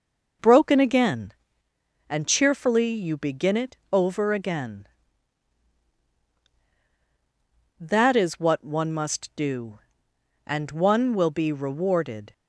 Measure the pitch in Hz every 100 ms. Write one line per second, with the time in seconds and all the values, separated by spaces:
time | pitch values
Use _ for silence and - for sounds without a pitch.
0 | _ _ _ _ 220 254 302 277 269 254
1 | 240 120 101 _ _ _ _ _ _ _
2 | _ 151 147 - 285 277 254 233 233 226
3 | 175 151 147 135 180 208 254 - _ 196
4 | 180 185 208 208 190 165 123 101 104 _
5 | _ _ _ _ _ _ _ _ _ _
6 | _ _ _ _ _ _ _ _ _ _
7 | _ _ _ _ _ _ _ _ 165 208
8 | 247 247 175 - 165 160 - 156 160 160
9 | 151 - - - 147 127 117 107 _ _
10 | _ _ _ _ - 151 147 156 190 220
11 | 254 214 165 151 156 143 139 139 190 180
12 | 139 110 104 _